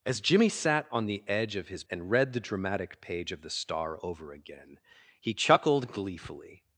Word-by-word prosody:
As 130 -3 -1
Jimmy 190 - +6
sat 155 -8 +1
on 115 -1 -1
the 105 -1 -4
edge 105 +1 0
of 95 -4 -6
his - - -10
and 90 0 -7
read 130 +2 +4
the 120 - -2
dramatic 95 -2 -5
page 85 -1 -6
of - - -10
the - - -14
Star 80 0 -4
over 80 -4 -9
again 70 -1 -19 0.4
he 115 - -2
chuckled 140 +4 +5
gleefully. 95 -4 -10
105 Hz, 185 wpm, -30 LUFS, 85-125 Hz, 0.4 s, Jimmy